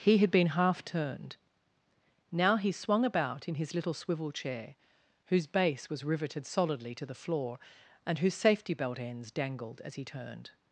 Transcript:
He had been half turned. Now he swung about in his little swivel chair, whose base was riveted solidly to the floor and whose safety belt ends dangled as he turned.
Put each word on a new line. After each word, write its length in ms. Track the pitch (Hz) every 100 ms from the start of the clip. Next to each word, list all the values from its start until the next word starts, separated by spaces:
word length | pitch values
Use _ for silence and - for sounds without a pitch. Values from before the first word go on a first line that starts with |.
He 160 | - 214
had 140 | 202
been 260 | 185 175 151
half 260 | 185 175
turned. 520 | - 170 147 127 135 - _ _ _ _ _ _ _ _ _
Now 240 | 170 180
he 160 | 220 196
swung 340 | 180 - 214
about 420 | 247 180 135 131 -
in 60 |
his 220 | 151 156
little 180 | 175 165
swivel 380 | 151 - 160 156
chair, 420 | - 139 123 110 - _ _ _ _ _
whose 180 | 185
base 460 | 151 190 180 131 -
was 140 | 147
riveted 420 | 143 160 151 151 127
solidly 480 | - 170 139 117
to 120 | 120 127
the 80 |
floor 440 | 127 - 160 123 120 - - - _ -
and 140 | 156
whose 120 | 185
safety 400 | - 226 208 -
belt 260 | 156 131 120
ends 320 | 120 120 113
dangled 520 | - 135 127 113 -
as 140 | - -
he 100 |
turned. 480 | 131 139 120 117 120 _ _